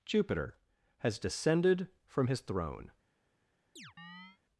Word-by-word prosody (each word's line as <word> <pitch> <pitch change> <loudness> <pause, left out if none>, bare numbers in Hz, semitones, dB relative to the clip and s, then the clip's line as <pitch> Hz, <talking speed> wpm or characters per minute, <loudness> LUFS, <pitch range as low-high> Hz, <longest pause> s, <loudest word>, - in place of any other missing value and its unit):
JUPITER 210 -3 0 0.4
(has 115 -2 -1
descended 180 +6 +3 0.2
from 135 - +1
his 130 -2 0
throne. - - -6
160 Hz, 80 wpm, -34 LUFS, 130-185 Hz, 0.4 s, descended